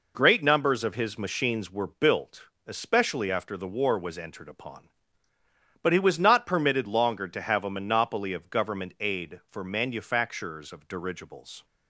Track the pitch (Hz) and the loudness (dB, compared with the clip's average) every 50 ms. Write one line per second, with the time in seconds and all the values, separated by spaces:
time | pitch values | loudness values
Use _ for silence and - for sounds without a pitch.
0 | _ _ _ - 127 165 226 214 147 143 151 151 135 143 131 110 117 107 90 117 | _ _ _ 4 6 6 6 6 4 4 4 4 4 2 2 2 0 -4 -2 -2
1 | 117 107 - - 101 95 - - 135 120 117 113 98 87 95 101 98 87 _ _ | -4 -4 -4 -6 -6 -6 -4 -2 -2 0 -2 -2 -4 -6 -4 -4 -6 -6 _ _
2 | 151 156 120 78 - _ - - - _ _ _ _ - - - - _ - 240 | 4 4 4 4 0 _ -18 -20 -20 _ _ _ _ -12 -12 -12 -4 _ 2 2
3 | 240 - - 135 104 95 95 90 - - 104 90 95 92 98 120 139 135 117 98 | 2 2 -2 -2 -2 0 0 -2 -2 -6 -10 -8 -8 -8 -2 0 2 2 2 0
4 | 85 87 80 85 82 80 76 - 80 73 73 - - 76 69 73 _ _ _ _ | -2 -6 -8 -8 -12 -12 -14 -16 -18 -18 -18 -16 -16 -16 -16 -16 _ _ _ _
5 | _ _ _ _ _ _ _ _ _ _ _ _ _ _ _ _ - 165 170 185 | _ _ _ _ _ _ _ _ _ _ _ _ _ _ _ _ 0 2 2 6
6 | 190 190 160 156 180 208 240 240 240 - 180 170 147 143 131 135 120 104 104 113 | 4 4 2 6 6 6 6 6 2 0 0 2 2 2 2 2 -2 0 2 2
7 | 120 120 113 98 98 90 - 104 90 - 110 104 95 101 98 98 98 101 113 113 | 2 2 0 -2 -8 -8 -8 -8 -2 0 0 0 0 -2 -6 -6 -2 0 2 2
8 | 117 - 120 104 101 95 92 85 - _ - 117 104 104 104 95 92 90 - _ | 2 0 -2 -6 -4 -4 -6 -6 -8 _ -2 -2 0 0 -4 -6 -8 -10 -10 _
9 | 107 104 98 90 85 80 90 87 _ _ - 104 92 92 98 107 120 131 120 110 | -4 -4 -4 -4 -6 -10 -14 -20 _ _ -10 -10 -8 -4 -4 -4 -4 -2 -4 -8
10 | - - 127 117 117 - - - 104 87 78 78 76 - - 76 76 _ 95 90 | -6 -2 0 0 0 -2 -6 -10 -8 -8 -10 -12 -14 -16 -18 -18 _ _ -10 -6
11 | 82 92 90 - 82 78 73 67 60 - - - _ _ _ _ _ | -6 -6 -8 -8 -12 -16 -16 -18 -16 -18 -20 -20 _ _ _ _ _